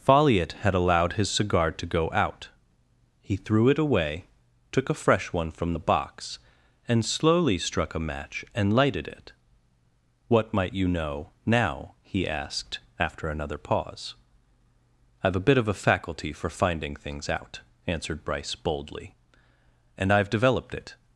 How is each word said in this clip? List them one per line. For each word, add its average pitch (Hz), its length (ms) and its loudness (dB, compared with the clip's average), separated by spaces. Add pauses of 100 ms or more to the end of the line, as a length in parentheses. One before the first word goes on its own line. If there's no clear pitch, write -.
Folliot 135 600 4
had 98 120 2
allowed 87 400 4
his 101 160 0
cigar 92 420 0
to - 140 -10
go 85 260 0
out. - 380 -4 (720)
He - 140 -4
threw 110 340 4
it 143 80 4
away, 92 480 0 (460)
took - 180 0
a 151 60 -2
fresh - 400 0
one 82 180 -2
from 85 240 -4
the 80 60 -2
box, - 600 -2 (480)
and 117 160 2
slowly 156 540 2
struck - 380 -4
a 82 40 -4
match 71 460 -8 (100)
and 101 200 2
lighted 117 340 2
it. - 240 -18 (960)
"What 110 240 4
might 95 220 0
you 95 120 2
know, 78 440 -2 (160)
now?" 107 560 0
he 87 260 -2
asked - 500 -8 (200)
after 80 300 -4
another 76 280 -6
pause. - 580 -6 (1080)
"I've 95 140 2
a 95 100 0
bit 135 100 6
of 113 100 2
a 98 140 -2
faculty 85 500 0
for 82 200 -6
finding 78 440 -2
things 73 360 -10
out," - 300 -6 (260)
answered 80 360 -4
Bryce 71 320 -6
boldly. 76 600 -8 (840)
"And 98 160 2
I've 101 160 4
developed 113 460 0
it. - 200 -12 (200)